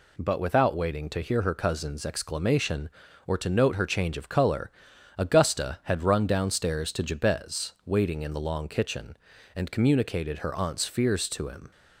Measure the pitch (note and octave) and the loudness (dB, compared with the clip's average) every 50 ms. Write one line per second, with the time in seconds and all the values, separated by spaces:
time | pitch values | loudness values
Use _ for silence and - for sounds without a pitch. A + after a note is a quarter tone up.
0 | _ _ _ - F2+ G2 F#2 - F#2 F2 - C3+ C3+ G#2+ D#2+ E2+ E2+ E2+ D2+ D2 | _ _ _ -6 -2 -2 0 0 0 4 4 6 4 4 2 0 -2 -2 -2 -4
1 | D2+ D2+ - F2 E2 - B2 A#2+ G2 F#2 E2 - - F2 E2 D#2 E2 D2 D2 D2+ | -6 -4 -6 -6 -2 0 0 2 2 0 0 0 0 0 0 0 -4 -6 -8 -6
2 | - E2 - - - - D#2 D2+ E2+ A2 C#3+ C#3+ - - E2 C#2+ D2+ D2+ _ - | -8 -6 -6 -6 -6 -4 -4 -2 2 2 2 2 2 0 -2 -4 -4 -8 _ -18
3 | - - - - _ - F#2 F#2 - F#2 F2+ A2 B2+ C3+ F#2 F#2+ F#2+ F2 - G#2 | -20 -20 -20 -16 _ -4 -4 -2 0 0 2 4 4 4 4 0 -2 0 0 0
4 | F2+ E2+ D#2 D2 - - - C#3+ C#3 G#2 D2+ B1 - - _ - - - - - | 0 0 -2 -4 -8 0 2 4 4 4 2 0 -6 -10 _ -20 -20 -20 -20 -20
5 | - - - - F#2 F2+ - D#3+ D#3 - - - C#2 C2 E2+ - _ - F#2 E2 | -20 -14 -4 -4 0 6 6 6 6 6 0 -2 -4 -4 -6 -10 _ -2 -2 2
6 | E2 F#2+ G2+ G#2 G#2 F#2+ G2+ F#2+ F#2+ F#2+ - - - E2+ D#2+ D#2 D#2 - - - | 4 4 4 4 4 2 2 2 2 0 0 0 0 0 0 0 -2 -4 -2 -4
7 | F2 E2 E2+ D2 - A2 E2 - - - - - - - _ _ _ - G2 G#2 | -2 -2 -2 0 2 2 2 0 -4 -8 -8 -8 -8 -8 _ _ _ 0 2 2
8 | G#2 E2+ D#2+ D2+ D2+ D2+ D2+ D2+ D2+ D#2 D#2+ D2+ D#2 D2+ - - A2 - - - | 2 2 0 -4 -4 -4 -4 -4 -2 -2 -2 -2 -4 -2 -2 -2 -2 -2 -4 -8
9 | A#1+ A1+ - _ _ - - - - - _ F2+ F#2 - - A2 A2+ C3+ D3 C3 | -10 -12 -18 _ _ -20 -20 -20 -20 -12 _ -6 -6 -4 0 2 4 4 4 4
10 | A2 - - F2 D#2+ D2+ D2+ D2+ - D#2+ B1+ D2 F#2+ E2 D2+ - - - - - | 2 0 -2 -4 -2 -4 -4 -4 -4 -6 -2 -2 -2 -2 -2 -4 -6 -4 0 0
11 | B2 B2 G#2 F2+ - - - - D2+ B1+ - - - - _ _ _ _ _ _ | 2 2 2 0 -2 -4 -4 -6 -6 -8 -8 -12 -16 -20 _ _ _ _ _ _